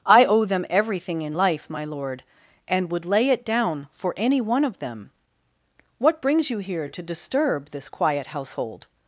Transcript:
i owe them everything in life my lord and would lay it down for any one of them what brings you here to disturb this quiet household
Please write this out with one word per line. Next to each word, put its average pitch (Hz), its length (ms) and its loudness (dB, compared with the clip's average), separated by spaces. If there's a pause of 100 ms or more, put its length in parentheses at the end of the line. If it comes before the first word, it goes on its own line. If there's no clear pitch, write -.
i 226 200 8
owe 220 200 4
them 185 240 0
everything 185 520 0
in 151 160 -4
life 175 340 0
my 151 160 -6
lord 139 380 -6 (440)
and 185 240 -2
would 170 140 -4
lay 214 240 2
it 262 160 0
down 180 480 -2
for 175 240 -4
any 254 240 2
one 240 240 0
of 240 140 -6
them 117 320 -10 (880)
what 320 220 2
brings 294 300 2
you 226 80 -2
here 170 300 -4
to 170 140 -10
disturb 175 680 -2
this - 180 -10
quiet 147 380 -2
household 131 600 -8 (200)